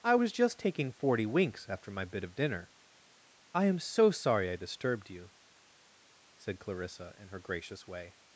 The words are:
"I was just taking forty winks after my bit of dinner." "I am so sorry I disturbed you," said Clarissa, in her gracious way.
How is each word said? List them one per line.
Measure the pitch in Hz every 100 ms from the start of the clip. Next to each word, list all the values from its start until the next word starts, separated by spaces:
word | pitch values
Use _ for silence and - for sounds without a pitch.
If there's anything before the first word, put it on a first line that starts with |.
"I | 233
was | 247 233
just | - 240 -
taking | 196 - 135
forty | - 139 117 107
winks | 147 170 - -
after | 95 -
my | 95
bit | 92 98
of | 90 90
dinner." | 147 90 87 _ _ _ _ _ _ _ _
"I | 175
am | 196 180
so | - - 220
sorry | - 139 110 90
I |
disturbed | 90 90 - 131 117 -
you," | 90 87 _ _ _ _ _ _ _ _ _ _ _
said | - 92
Clarissa, | - 92 90 - 90 -
in | 98
her | 98
gracious | - 90 - 98 -
way. | 90 87 - _